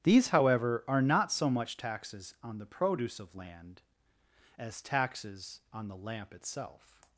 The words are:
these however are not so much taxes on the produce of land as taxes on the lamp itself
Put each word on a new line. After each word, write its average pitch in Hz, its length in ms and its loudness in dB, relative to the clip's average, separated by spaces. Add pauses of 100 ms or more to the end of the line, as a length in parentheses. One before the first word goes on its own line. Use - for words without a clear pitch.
these 240 260 8
however 123 580 4
are 135 140 2
not 156 300 4
so 151 180 0
much 120 280 -2
taxes 107 560 -10 (100)
on 117 140 -10
the 104 80 -10
produce 120 540 -2
of 95 160 -16
land 90 460 -16 (760)
as 117 240 -10
taxes 110 800 -6 (120)
on 110 160 -10
the 95 80 -12
lamp 104 360 -10
itself - 680 -14 (160)